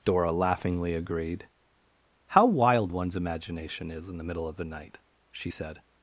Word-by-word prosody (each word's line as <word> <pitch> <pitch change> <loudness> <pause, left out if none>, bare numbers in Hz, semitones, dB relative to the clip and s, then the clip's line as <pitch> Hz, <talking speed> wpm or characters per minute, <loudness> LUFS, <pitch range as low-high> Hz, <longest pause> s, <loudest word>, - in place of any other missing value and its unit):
Dora 85 -2 +3
laughingly 90 -1 0
agreed. 85 0 -5 0.8
"How 195 +4 +9
wild 120 - +5
one's 90 0 -3
imagination 85 -1 -6
is 80 +3 -11
in 90 - -9
the 80 - -10
middle 85 -1 -5
of 80 - -9
the 90 - -6
night," 75 -2 -13 0.3
she - - -7
said. - - -7
85 Hz, 160 wpm, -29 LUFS, 80-90 Hz, 0.8 s, How